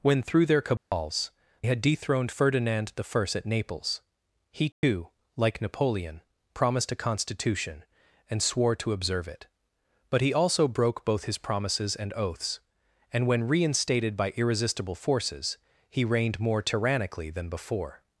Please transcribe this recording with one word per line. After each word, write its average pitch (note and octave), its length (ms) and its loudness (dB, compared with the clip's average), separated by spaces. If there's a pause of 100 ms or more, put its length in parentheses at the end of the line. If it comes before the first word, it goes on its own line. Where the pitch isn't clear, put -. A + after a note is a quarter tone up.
When, C#3 220 4
through E3 240 4
their D3+ 160 4
cabals, - 640 -2 (360)
had A#2+ 160 0
dethroned C3+ 500 2
Ferdinand A#2 720 2
I A2 240 0 (140)
at F#2+ 100 -4
Naples, G#2 560 -4 (480)
he D#3 180 0
too, G#2 420 0 (260)
like A2+ 240 2
Napoleon, G2 640 -2 (320)
promised B2 360 2
a B2 60 -2
constitution, G#2 880 -2 (440)
and A2 140 -2
swore A#2+ 340 2
to - 160 -2
observe F#2 360 -2
it; - 180 -16 (640)
but B2+ 120 2
he C3+ 120 2
also E3 320 4
broke A#2+ 380 0
both G#2+ 220 0
his G#2 120 -4
promises G2+ 560 -2
and G2+ 200 -6
oaths, - 440 -4 (540)
and A#2+ 160 2
when A#2 180 2
reinstated C3 680 2
by G2 140 0
irresistible A2 680 0
forces, G2 600 -2 (320)
he B2+ 160 0
reigned A2+ 360 0
more G#2+ 220 2
tyrannically G#2 680 -2
than F2 180 -6
before. E2+ 540 -6 (180)